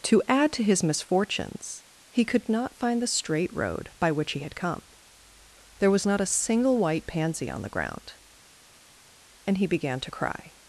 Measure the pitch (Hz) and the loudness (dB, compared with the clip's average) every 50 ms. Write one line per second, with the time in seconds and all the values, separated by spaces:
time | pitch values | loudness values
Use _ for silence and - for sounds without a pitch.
0 | - - 226 202 - - 254 269 294 302 - - 220 202 196 180 - 156 151 - | 4 6 4 4 6 4 4 4 4 2 2 0 2 2 2 4 2 0 0 -2
1 | - - 185 185 208 - - - - - - - - - - - - - - - | -2 0 0 0 2 0 -2 -6 -6 -8 -10 -12 -12 -12 -14 -14 -16 -20 -20 -20
2 | - - - 247 233 233 - 240 - - 220 226 247 - - - 247 240 240 240 | -20 -4 0 0 0 2 0 -2 0 0 -2 -2 -2 -6 -6 -4 -2 0 0 0
3 | 240 240 - - - - 156 156 180 - 220 - 110 92 82 - - - - - | -2 -2 -2 -4 -2 0 0 0 0 -2 -2 -2 -2 -2 -2 -6 -8 -10 -4 0
4 | 180 165 151 151 147 - - 143 143 151 - - - 175 156 - - - - - | 0 0 2 0 -2 -4 -4 -6 -8 -8 -8 -6 -6 -6 -6 -6 -10 -20 -20 -20
5 | - - - - - - - - - - - - - - - - 202 196 196 196 | -20 -20 -20 -20 -20 -20 -20 -20 -20 -20 -20 -20 -20 -20 -4 2 4 4 4 4
6 | - 202 202 202 196 185 - - - - 226 233 247 262 254 240 190 160 160 156 | 2 2 2 2 0 0 0 0 2 2 2 4 4 4 4 4 2 2 0 -2
7 | - - - 165 156 165 160 - - - 67 - - - - 92 73 50 - - | -4 -4 -2 0 0 0 -2 -2 -6 -6 -6 -6 -8 -4 -4 -4 -4 -4 -6 -10
8 | - - - - - - - - - - - - - - - - - - - - | -14 -18 -20 -20 -20 -20 -20 -20 -20 -20 -20 -20 -20 -20 -20 -20 -20 -20 -20 -20
9 | - - - - - - - - - 202 196 185 202 165 180 165 - 139 127 131 | -20 -20 -20 -20 -20 -20 -20 -10 -2 -2 0 0 2 0 0 0 0 -2 -2 -4
10 | - - - - - - - - - - - - - | -6 -8 -6 -4 -4 -4 -4 -8 -12 -16 -20 -20 -20